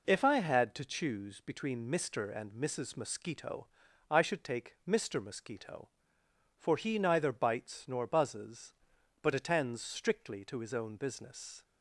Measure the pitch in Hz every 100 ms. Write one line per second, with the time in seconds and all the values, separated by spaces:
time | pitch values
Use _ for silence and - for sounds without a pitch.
0 | - 190 269 285 170 127 117 - 139 -
1 | 160 104 101 98 - - 147 120 117 175
2 | - 131 104 107 107 110 147 - 131 -
3 | 107 - - 147 - - - _ - _
4 | _ 156 165 190 - 123 - _ - 220
5 | - 143 101 - - 101 - - - _
6 | _ _ _ _ _ _ - 151 220 214
7 | 190 165 143 117 120 117 - - - 127
8 | 120 131 139 107 110 113 - _ _ _
9 | _ _ 151 135 - 170 127 117 - -
10 | - 220 - 101 98 127 110 123 110 107
11 | 139 - 123 - - - _ _